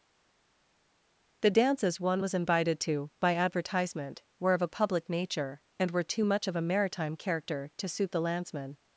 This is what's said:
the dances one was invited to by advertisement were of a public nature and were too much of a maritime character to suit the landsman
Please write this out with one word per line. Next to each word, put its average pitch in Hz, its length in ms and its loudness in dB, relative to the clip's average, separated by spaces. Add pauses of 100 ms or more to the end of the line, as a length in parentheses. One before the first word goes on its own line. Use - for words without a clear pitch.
(1400)
the 208 100 6
dances 226 500 4
one 185 220 2
was 185 120 -2
invited 170 500 2
to 147 360 -2
by 175 160 2
advertisement 175 880 -2 (160)
were 185 160 2
of 180 80 2
a 175 60 0
public 190 420 0
nature 160 540 -4 (160)
and 185 100 2
were 175 140 0
too - 200 -2
much 208 240 2
of 175 80 -4
a 170 60 0
maritime 170 560 0
character 151 640 -4
to 185 100 -6
suit 196 220 -2
the 165 100 0
landsman 165 560 -4 (200)